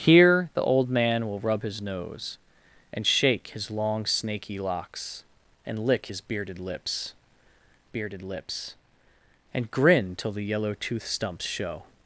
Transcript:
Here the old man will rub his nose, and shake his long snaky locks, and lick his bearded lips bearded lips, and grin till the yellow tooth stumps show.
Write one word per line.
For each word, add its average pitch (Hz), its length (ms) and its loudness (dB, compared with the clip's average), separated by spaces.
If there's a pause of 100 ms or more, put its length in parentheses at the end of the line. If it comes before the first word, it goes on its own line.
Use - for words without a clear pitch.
Here 175 520 8
the - 80 0
old 131 260 2
man 117 380 2
will 101 120 -4
rub 110 220 0
his 104 180 -6
nose, 95 600 -8 (520)
and 113 140 -6
shake - 480 2
his 107 160 -8
long 107 380 -2
snaky 104 500 -4
locks, 92 640 -6 (460)
and 110 180 -4
lick 123 220 2
his 95 160 -10
bearded 95 360 -8
lips - 580 -8 (720)
bearded 101 340 -8
lips, - 560 -10 (800)
and 123 160 -4
grin 131 440 4
till 110 160 -4
the 101 120 -4
yellow 107 360 -2
tooth - 280 -6
stumps 90 400 -6
show. 85 400 -6 (180)